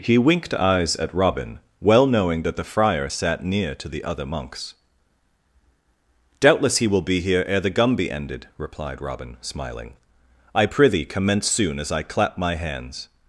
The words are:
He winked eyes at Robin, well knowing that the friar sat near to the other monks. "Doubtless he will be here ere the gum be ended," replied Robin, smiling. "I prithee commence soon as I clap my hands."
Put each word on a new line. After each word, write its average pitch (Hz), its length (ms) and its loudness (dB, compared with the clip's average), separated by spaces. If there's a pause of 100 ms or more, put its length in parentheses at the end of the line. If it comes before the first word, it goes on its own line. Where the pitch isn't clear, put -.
He 120 140 4
winked 160 360 2
eyes 92 420 2
at - 180 -4
Robin, 73 460 0 (220)
well 113 260 6
knowing 90 360 2
that 82 120 -2
the - 80 -6
friar 87 460 0
sat 82 360 -4
near 92 340 -2
to - 120 -12
the 73 160 -8
other 71 220 -6
monks. - 480 -10 (1600)
"Doubtless 139 400 4
he 117 80 2
will 98 160 4
be 90 200 0
here 92 260 2
ere 98 120 0
the 95 100 -2
gum 117 260 2
be 92 140 -2
ended," 69 380 -8 (100)
replied 71 420 -10
Robin, 65 400 -10
smiling. 58 540 -10 (600)
"I 107 120 4
prithee 104 400 4
commence 101 440 0
soon 78 300 0
as 73 140 -6
I 78 100 -2
clap - 340 -2
my 87 200 -2
hands." 69 520 -10 (200)